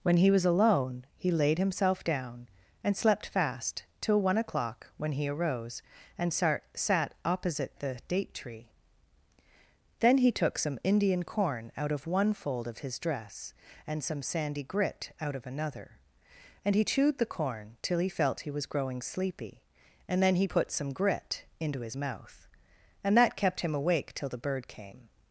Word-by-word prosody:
When 175 -1 +5
he 190 +3 +7
was 195 -2 +5
alone, 170 - +4
he 180 - 0
laid 155 0 +3
himself 190 0 +1
down 125 -6 -3 0.4
and 200 -1 +1
slept 210 -2 +3
fast - - -1
till 210 -2 +3
one 190 +1 +3
o'clock, 120 - -3
when 155 0 -2
he 145 +1 -1
arose, 135 -7 -3 0.3
and 175 -1 0
sat - - +2
sat - - +1
opposite 175 -3 -2
the 130 -3 -4
date 190 +2 -1
tree. 115 -2 -11 1.3
Then 245 +3 +7
he 250 -2 +6
took 175 -7 0
some 140 -5 -1
Indian 195 -1 +3
corn 145 - -2
out 150 +1 -2
of 145 0 -3
one 200 +5 +3
fold 135 - -4
of 115 - -8
his 135 -4 -5
dress, 125 -12 -5 0.3
and 155 -1 -4
some 145 0 -3
sandy 145 0 -2
grit 195 +8 -2
out 145 -2 -3
of 135 - -8
another. 150 +3 -7 0.7
And 205 - +4
he 210 +2 +5
chewed 280 +5 +3
the 235 - 0
corn 115 - -4
till 175 -1 +1
he 185 +2 +1
felt 150 -7 0
he 150 - -6
was 145 -1 -3
growing 130 -4 -3
sleepy, 185 +4 -5 0.5
and 185 0 +2
then 190 -1 +6
he 195 +2 +3
put 175 -2 0
some 140 -2 -2
grit 195 +5 -1 0.2
into 145 -5 -3
his 115 +2 -7
mouth, 140 -3 -7 0.6
and 200 +3 +4
that 240 -1 +7
kept 190 -2 +1
him 160 -4 -1
awake 155 +1 +1
till 140 - -4
the 125 - -6
bird 135 0 -4
came. 105 +3 -15
155 Hz, 175 wpm, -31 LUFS, 135-190 Hz, 1.3 s, he